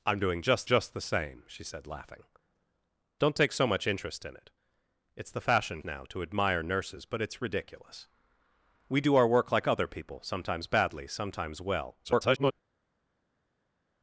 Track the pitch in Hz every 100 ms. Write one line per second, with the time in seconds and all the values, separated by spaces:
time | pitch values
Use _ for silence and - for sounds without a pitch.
0 | - 101 95 85 104 120 - 123 - -
1 | - 101 76 62 - - 80 80 69 76
2 | - - - _ _ _ _ _ _ _
3 | _ _ 147 - 143 - 127 95 107 98
4 | 80 - 76 65 - _ _ _ _ _
5 | _ - 104 - - 113 - 80 87 71
6 | 67 95 82 101 98 90 82 95 - -
7 | - 113 110 - 113 92 - - - -
8 | - _ _ _ _ _ _ _ _ 135
9 | 143 135 120 123 - 110 143 117 85 -
10 | - 67 - 95 - 87 82 113 92 78
11 | 69 - 101 92 80 78 90 87 64 -
12 | - 120 120 131 135 - _ _ _ _
13 | _ _ _ _ _ _ _ _ _ _